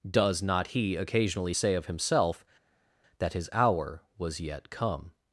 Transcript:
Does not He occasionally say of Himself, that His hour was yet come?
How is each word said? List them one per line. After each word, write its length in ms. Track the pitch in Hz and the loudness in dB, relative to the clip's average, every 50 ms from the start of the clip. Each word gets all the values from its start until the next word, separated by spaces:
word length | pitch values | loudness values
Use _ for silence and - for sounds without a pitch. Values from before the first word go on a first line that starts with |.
| - 101 | -10 2
Does 320 | 90 117 101 101 92 82 | 2 4 4 4 2 0
not 260 | 101 98 92 90 90 | 0 2 2 2 0
He 280 | - - 127 110 95 92 | 0 -2 -2 0 0 0
occasionally 580 | 82 92 - - 113 110 98 90 104 90 87 | -2 -4 0 2 2 2 2 0 -2 -2 -2
say 240 | 87 - - 104 92 | -2 0 2 2 2
of 120 | 90 - | 0 -2
Himself, 580 | - 87 85 - - 165 147 90 85 85 - _ _ _ _ _ _ _ _ _ _ _ _ _ _ _ | -4 -6 -4 -2 2 2 4 4 2 0 -4 _ _ _ _ _ _ _ _ _ _ _ _ _ _ _
that 160 | _ 85 82 - | _ -4 -2 -2
His 160 | 90 85 - | -4 -6 -2
hour 500 | - 110 123 117 95 82 73 69 76 80 _ _ _ | 0 4 4 4 4 2 -2 -6 -8 -12 _ _ _
was 220 | - 90 82 76 - | -6 -6 -6 -4 -6
yet 300 | 85 76 76 69 _ - | -8 -8 -8 -10 _ -14
come? 440 | - - 117 110 85 71 71 85 _ _ _ _ | -6 -2 -2 -2 -2 -4 -8 -16 _ _ _ _